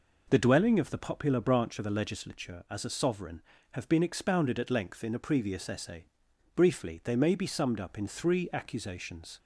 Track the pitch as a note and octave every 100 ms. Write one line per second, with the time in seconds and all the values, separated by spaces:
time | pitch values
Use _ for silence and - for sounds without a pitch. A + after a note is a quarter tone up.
0 | _ _ _ C3 A#2+ C#3 A3+ G#3+ D3 -
1 | - - D3 B2+ G#2+ B2 A#2 - G#2+ G#2
2 | G#2 G#2+ - - - F2 - G#2 A#2+ -
3 | C#3 G2+ E2 E2+ _ _ _ - - D#3+
4 | E3+ - - F3+ C#3 A#2 A#2+ B2 F2+ -
5 | A2+ A#2 - D3 G2+ F#2 - G2 - E2+
6 | - _ _ _ _ - F3+ - F2 E2
7 | - A#2+ D#3 F#3+ F#3 - C3+ G#2+ F2+ -
8 | G2+ - E3+ F3+ F3 C#3+ - B2 G#2+ F2+
9 | - F2 E2 -